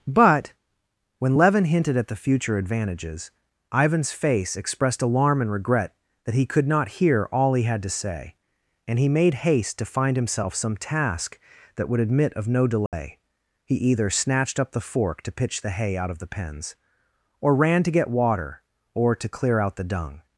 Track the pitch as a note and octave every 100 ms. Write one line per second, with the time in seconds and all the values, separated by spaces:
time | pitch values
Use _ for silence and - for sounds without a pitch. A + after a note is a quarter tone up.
0 | - D3+ A3+ D3+ - _ _ _ _ _
1 | _ _ B2+ C#3 F3+ G#3 F3 E3+ D3 B2
2 | A2+ G#2 - C3+ - G2+ F#2 A2+ G#2+ F2
3 | E2 D#2+ - _ _ _ _ A#2+ D3+ D#3+
4 | C#3+ - D#3+ A#2 F2+ - - - C3 -
5 | B2 B2 C#3+ C#3+ A2+ G2+ G2 A#2+ F#2 _
6 | _ _ - A#2 B2+ D#3 C#3 D#3 A#2+ -
7 | F3 A#2 - B2+ C3+ B2+ A#2 A2+ G2 -
8 | G2+ D#2+ C#2+ _ _ _ _ _ - A#2
9 | C#3 D3+ F3 C3 E3+ C#3 G#2 - G#2+ -
10 | C3+ C3 A#2 - F#2+ - A2 G#2 - D#3
11 | C#3 E2+ - - _ - - - D#2 A#2+
12 | A2 C3 D3 - G#2+ B2+ B2+ A2+ G#2 E2
13 | C#2+ - _ _ _ _ _ C3+ B2 A#2+
14 | G2+ - - C3 C3 - C3 A#2 - C3+
15 | G2 D#2 - - B2 - G#2 F#2+ G#2+ F#2
16 | F2+ E2 F2 - E2 D2+ - - _ _
17 | _ _ _ _ C#3+ C3+ D#3 F3 F3 E3
18 | C3+ A#2+ A#2+ G2+ D2 D2 _ _ _ A#2
19 | A#2+ A#2 A2+ - B2+ A2+ G2+ - F2+ F#2
20 | D#2 C#2+ _